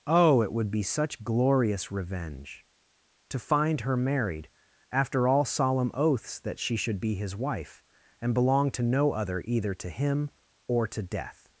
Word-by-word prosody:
Oh, 160 Hz, -5 st, +7 dB
it 105 Hz, -, -1 dB
would 110 Hz, -2 st, -1 dB
be 105 Hz, 0 st, 0 dB
such 150 Hz, +3 st, -2 dB
glorious 115 Hz, -3 st, +2 dB
revenge, 85 Hz, -8 st, -7 dB, 0.6 s
to 130 Hz, -, -4 dB
find 150 Hz, +3 st, +2 dB
her 130 Hz, +3 st, 0 dB
married, 125 Hz, -, -1 dB, 0.4 s
after 130 Hz, -1 st, +2 dB
all 140 Hz, +3 st, +5 dB
solemn 130 Hz, -1 st, +1 dB
oaths 145 Hz, -2 st, 0 dB
that -, -, -7 dB
she 115 Hz, -, -1 dB
should 110 Hz, -2 st, -1 dB
be 110 Hz, +2 st, -1 dB
his 100 Hz, -1 st, -5 dB
wife, 135 Hz, +7 st, -5 dB, 0.4 s
and 120 Hz, +1 st, 0 dB
belong 135 Hz, +3 st, +3 dB
to 120 Hz, -, -3 dB
no 135 Hz, +5 st, +3 dB
other 95 Hz, -4 st, -3 dB
either 115 Hz, -4 st, -1 dB
to 90 Hz, -, -8 dB
him 140 Hz, -, -1 dB, 0.4 s
or 120 Hz, -2 st, +1 dB
to 110 Hz, -, -6 dB
death! 95 Hz, -, -8 dB
120 Hz, 165 wpm, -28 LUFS, 105-135 Hz, 0.6 s, Oh